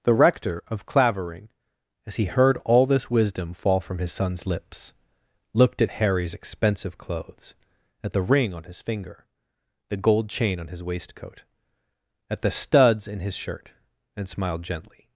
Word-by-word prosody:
The 120 - +5
rector 85 -5 +4
of 110 -3 -7
Clavering, 100 - +1 0.6
as - - -7
he 110 - +1
heard 130 +5 +4
all 125 +3 +6
this 135 -3 +1
wisdom 100 -7 +1
fall 95 +1 +1
from 90 0 -8
his 90 -1 -3
son's 90 -1 -4
lips, 85 -3 -7 0.6
looked 125 +1 +4
at 115 - +3
Harry's 95 -5 0
expensive 105 -3 -2
clothes, - - -9 0.5
at - - -6
the 95 - +2
ring 125 +3 +3
on 85 -1 -11
his 90 +2 -14
finger, 105 -4 -7 0.6
the 100 - -3
gold 110 +2 +3
chain 105 -4 -1
on 85 -2 -10
his 90 0 -10
waistcoat, 90 0 -9 0.9
at - - -5
the - - +2
studs 115 -7 +5
in 105 0 -7
his 95 +1 -4
shirt, - - -8 0.4
and 100 -2 -6
smiled 90 -3 -4
gently. 85 -2 -10
100 Hz, 160 wpm, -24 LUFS, 90-115 Hz, 0.9 s, all